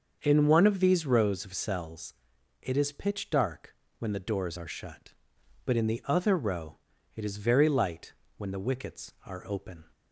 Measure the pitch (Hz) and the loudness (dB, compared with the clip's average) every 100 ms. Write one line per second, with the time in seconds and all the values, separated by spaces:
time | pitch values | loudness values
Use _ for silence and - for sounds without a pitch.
0 | _ _ 147 147 147 156 208 190 185 185 | _ _ 2 4 6 6 6 4 2 2
1 | 156 120 104 98 92 - - 92 82 82 | 4 4 4 0 -6 -8 -4 -4 -6 -12
2 | - _ _ _ _ _ - 131 139 - | -16 _ _ _ _ _ -2 -2 -2 -2
3 | 202 202 - 147 98 78 - _ _ _ | -4 -4 -2 0 0 -4 -20 _ _ _
4 | 110 101 95 101 90 87 85 - 87 80 | -4 -4 -2 -2 -2 -6 -10 -10 -12 -14
5 | - _ _ _ _ - - 117 110 113 | -20 _ _ _ _ -10 -2 0 0 -2
6 | - 165 196 185 113 90 80 - _ _ | 0 0 2 0 0 -4 -6 -14 _ _
7 | _ - 104 101 107 127 156 139 95 82 | _ -8 -6 -2 2 4 4 2 -2 -4
8 | - _ _ _ 101 95 104 127 92 - | -16 _ _ _ -6 -4 -4 -4 -6 -12
9 | - _ - 92 - 101 - 82 - _ | -18 _ -12 -10 -6 -6 -6 -16 -18 _
10 | _ | _